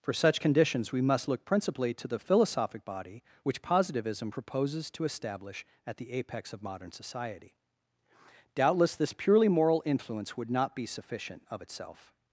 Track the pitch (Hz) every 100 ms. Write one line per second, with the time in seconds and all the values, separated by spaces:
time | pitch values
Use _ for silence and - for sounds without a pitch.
0 | - 120 160 - 156 143 156 127 110 127
1 | 131 135 - 127 - 202 - 131 123 120
2 | 127 117 - 196 208 - 110 110 - 95
3 | 90 107 _ _ 143 - - 180 185 127
4 | 110 104 110 131 - 135 139 156 156 -
5 | 160 - 110 101 98 95 - _ - 110
6 | 120 127 117 117 - 104 101 95 92 -
7 | - 123 120 92 - _ _ _ _ _
8 | _ _ - - _ - 135 180 170 -
9 | 151 - - 214 220 170 160 160 156 139
10 | - 110 101 - 113 127 131 - 113 -
11 | - 110 - 180 _ 104 90 - 92 85
12 | - _ _